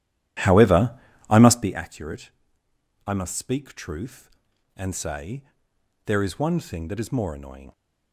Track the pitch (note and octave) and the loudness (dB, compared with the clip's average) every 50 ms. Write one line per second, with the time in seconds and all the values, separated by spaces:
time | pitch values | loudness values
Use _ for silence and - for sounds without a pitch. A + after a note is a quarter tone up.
0 | _ _ _ _ _ _ _ - - G2+ F2+ G2+ A#2 G2 F2 F2 A#2+ B2+ - - | _ _ _ _ _ _ _ -4 2 4 6 6 8 6 6 4 2 0 -6 -14
1 | _ _ _ _ _ - G#2+ A2 A#2+ A#2+ A2+ - - F#2 E2+ D#2+ E2 - - - | _ _ _ _ _ 4 8 8 8 8 8 4 -4 -6 -6 -8 -12 -12 -16 -14
2 | D#2 D2+ E2+ - - - _ _ _ _ _ _ _ _ _ _ _ _ _ _ | -12 -12 -12 -12 -16 -20 _ _ _ _ _ _ _ _ _ _ _ _ _ _
3 | _ G2+ G2+ G2 F#2 F2 - - - - B2+ D3 C#3 - - - - - D#2 D#2 | _ -6 -6 -6 -6 -6 -10 -12 -6 -6 -6 -6 -6 -12 -20 -16 -12 -10 -10 -10
4 | G#2+ B2+ - - _ _ _ _ _ _ _ _ _ _ _ - F#2+ F#2+ F2+ - | -10 -12 -14 -20 _ _ _ _ _ _ _ _ _ _ _ -8 -8 -8 -8 -6
5 | - E2 D2 D2 C#2+ F2 B2 C#3 _ _ _ _ _ _ _ _ _ _ _ _ | -8 -8 -8 -8 -10 -12 -12 -14 _ _ _ _ _ _ _ _ _ _ _ _
6 | _ - G#2+ G2+ G2+ F#2+ - - C#3+ D#3+ F3 E3 - - - E2+ D#2+ D#2+ G2+ A2 | _ -2 -2 0 0 -2 -4 -4 -4 -2 -2 -4 -6 -6 -10 -10 -8 -8 -8 -8
7 | A2 - C#3 B2+ G#2 E2+ D2+ C#2+ C#2 C2+ C2 C2+ C2+ C2+ _ _ _ _ _ _ | -8 -6 -4 -6 -4 -6 -8 -10 -14 -16 -18 -18 -20 -20 _ _ _ _ _ _
8 | _ _ | _ _